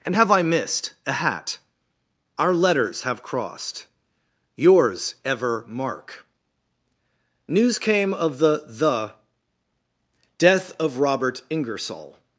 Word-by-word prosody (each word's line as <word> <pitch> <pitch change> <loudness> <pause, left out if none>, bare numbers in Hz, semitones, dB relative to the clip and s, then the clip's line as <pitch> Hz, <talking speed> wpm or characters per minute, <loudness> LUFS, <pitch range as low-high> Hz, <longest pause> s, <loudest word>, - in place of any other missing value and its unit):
and 180 - -2
have 225 -1 +5
I 195 -2 +7
missed 165 -1 -1
a - - -1
hat? - - -2 0.8
Our 180 +1 +2
letters 180 0 +1
have - - -4
crossed. - - -7 0.7
Yours 370 +2 +4
ever 125 -4 -2
MARK. 130 +3 -9 1.2
News 215 +8 +3
came 200 -3 +1
of 160 -7 -2
the 150 -1 +2
the 110 -3 -1 1.3
death 185 +1 +4
of 150 -5 -2
Robert 130 -2 0
Ingersoll. 150 -8 -7
160 Hz, 105 wpm, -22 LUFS, 130-190 Hz, 1.3 s, I